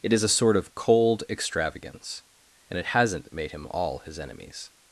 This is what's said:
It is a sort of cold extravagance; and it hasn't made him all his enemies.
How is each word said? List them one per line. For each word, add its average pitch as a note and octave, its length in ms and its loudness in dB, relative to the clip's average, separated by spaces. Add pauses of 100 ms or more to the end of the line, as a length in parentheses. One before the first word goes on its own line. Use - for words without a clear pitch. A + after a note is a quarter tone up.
It G#2+ 120 2
is G#2+ 100 4
a G#2+ 60 2
sort A2 280 4
of - 180 -2
cold A2+ 540 4
extravagance; - 920 -6 (460)
and F2+ 100 -6
it F2 80 -6
hasn't G#2+ 440 0
made D#2 200 -8
him D2+ 220 -12
all E2 280 -2
his D#2+ 200 -14
enemies. - 520 -14 (220)